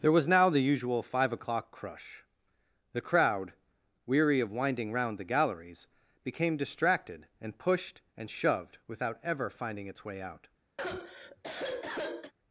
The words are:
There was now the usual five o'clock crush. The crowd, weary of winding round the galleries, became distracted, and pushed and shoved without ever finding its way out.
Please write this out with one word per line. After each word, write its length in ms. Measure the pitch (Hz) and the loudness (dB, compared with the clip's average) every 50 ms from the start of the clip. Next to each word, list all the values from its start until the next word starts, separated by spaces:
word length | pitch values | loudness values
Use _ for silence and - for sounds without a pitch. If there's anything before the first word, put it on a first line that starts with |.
There 100 | - 151 | 6 6
was 160 | 160 170 139 | 6 6 6
now 220 | 151 185 185 185 185 | 6 6 6 6 6
the 140 | 160 139 131 | 6 4 4
usual 400 | 135 143 127 123 123 123 117 107 | 4 2 2 2 0 0 -2 -2
five 280 | - - 127 131 127 | -2 0 2 2 2
o'clock 380 | 120 98 - - 117 113 - _ | 0 -4 -4 -4 -4 -4 -4 _
crush. 540 | - - - 95 80 - - - - - _ _ _ _ _ _ _ _ _ _ _ _ _ _ | -14 -12 -10 -10 -10 -12 -18 -18 -20 -20 _ _ _ _ _ _ _ _ _ _ _ _ _ _
The 140 | - 120 - | -8 -8 -4
crowd, 480 | - - 175 151 120 107 98 95 92 - _ _ _ _ _ _ _ _ _ _ | 2 4 4 4 4 2 -2 -4 -8 -12 _ _ _ _ _ _ _ _ _ _
weary 320 | 120 131 147 156 147 143 131 | 2 4 4 6 4 4 2
of 120 | 120 101 | 2 0
winding 400 | 104 120 131 139 131 113 113 107 | -2 -2 -2 -2 0 -2 -4 -2
round 280 | 113 123 123 117 107 98 | -2 -2 -2 -2 -4 -6
the 120 | 95 85 | -6 0
galleries, 540 | 120 143 156 127 95 82 85 87 85 - - _ _ _ _ _ _ _ _ | 2 2 2 2 0 -6 -10 -16 -18 -18 -20 _ _ _ _ _ _ _ _
became 340 | 135 - - 165 170 160 | -10 -4 0 0 0 0
distracted, 680 | 143 143 135 - - 165 175 185 - - - 87 80 - _ _ _ | 0 -4 -6 -2 0 2 2 2 2 -2 -12 -14 -14 -16 _ _ _
and 200 | - 110 107 _ | -10 -10 -10 _
pushed 420 | - 180 185 175 - - - - _ _ _ | 0 0 0 0 -2 -12 -16 -20 _ _ _
and 100 | - 113 | -14 -12
shoved 520 | 107 - - - 165 123 95 85 - - - _ | -12 -8 0 2 2 2 0 -4 -12 -20 -20 _
without 320 | - 113 - 131 113 113 - | -14 -8 -4 -4 -4 -4 -6
ever 300 | - 170 165 139 123 101 | -6 -6 -4 -4 -4 -6
finding 340 | - - 123 113 107 101 98 | -6 -6 -8 -6 -6 -8 -10
its 180 | 98 95 - - | -10 -12 -12 -12
way 160 | 107 98 95 | -10 -10 -8
out. 280 | 95 92 82 - - _ _ _ _ _ _ - - 359 370 370 339 - - - - - - _ - - - - - - - 480 - - - - 302 320 339 330 - 277 _ _ _ _ | -10 -10 -12 -14 -20 _ _ _ _ _ _ -10 -8 -8 -8 -8 -12 -14 -18 -20 -20 -20 -20 _ -14 -12 -8 -6 -6 -6 -6 -6 -6 -8 -6 -6 -4 -6 -6 -8 -12 -16 _ _ _ _